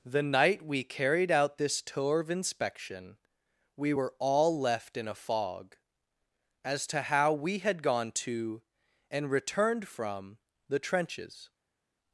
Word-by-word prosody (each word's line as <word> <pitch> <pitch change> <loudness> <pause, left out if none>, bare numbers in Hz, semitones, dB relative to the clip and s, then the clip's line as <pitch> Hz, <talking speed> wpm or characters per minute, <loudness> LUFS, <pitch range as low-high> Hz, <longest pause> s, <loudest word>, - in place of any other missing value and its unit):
The 145 +4 +1
night 145 +6 +4
we 140 -4 -1
carried 155 +8 +2
out 145 -2 +4
this 145 -1 +1
tour 145 +2 0
of 165 0 -4
inspection 175 - -4 0.6
we 145 +1 +1
were 135 -3 -1
all 150 +5 +4
left 120 -4 -1
in 110 -2 -5
a 105 - -7
fog 100 -3 -4 0.9
as 135 +1 -2
to 150 -2 -1
how 145 +2 +4
we 170 +7 -2
had 190 -5 -1
gone 120 -6 +1
to 115 -2 -4 0.5
and 140 0 -3
returned 205 - +1
from 100 -2 -8 0.3
the 140 - +1
trenches. 180 -4 -4
140 Hz, 140 wpm, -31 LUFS, 120-155 Hz, 0.9 s, night